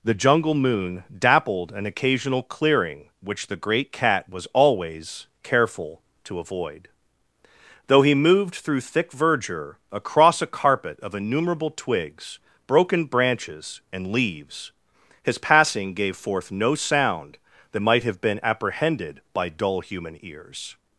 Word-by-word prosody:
The 115 0 0
jungle 155 +3 +3
moon 100 -10 -1
dappled 90 -2 +3
an 100 0 -8
occasional 130 +3 -1
clearing 155 +4 -1
which - - -8
the - - -7
great - - -2
cat - - +1
was 90 -2 -11
always 85 - +1 0.2
careful - - -1 0.2
to 90 - -9
avoid. 90 +1 -9 1.0
Though 135 0 +8
he 145 +1 +5
moved 175 +6 +3
through 145 -4 -3
thick 165 +6 -3
verdure 150 -4 -2 0.2
across - - +4
a - - -2
carpet - - 0
of 105 - -10
innumerable 155 +9 -3
twigs, 455 - -6 0.3
broken 180 -2 +3
branches, 125 - -2
and 95 +2 -8
leaves, 90 - -3 0.5
his - - -2
passing 155 -12 +4
gave 95 -1 -3
forth 95 -2 -6
no 110 +9 0
sound 135 - -1 0.4
that - - -4
might 115 +2 +3
have 105 -6 -5
been 105 0 -1
apprehended 150 +8 -2
by 90 -1 -3
dull 95 +3 -3
human 85 -5 -11
ears. - - -14
125 Hz, 135 wpm, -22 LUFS, 95-150 Hz, 1.0 s, Though